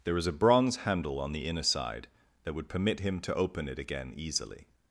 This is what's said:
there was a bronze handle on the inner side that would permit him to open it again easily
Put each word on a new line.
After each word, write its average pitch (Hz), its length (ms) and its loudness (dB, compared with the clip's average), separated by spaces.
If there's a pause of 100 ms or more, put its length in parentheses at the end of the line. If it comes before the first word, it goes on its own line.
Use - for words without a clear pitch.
there 87 120 0
was 87 100 0
a 90 60 2
bronze 120 460 6
handle 76 420 -2
on 69 120 -2
the 76 140 -4
inner 82 180 -2
side 58 440 -2 (360)
that 80 100 -4
would 78 160 -6
permit 95 320 0
him 95 180 -2
to - 160 -4
open 87 320 0
it 65 100 -6
again 69 380 -6
easily 71 500 -6 (240)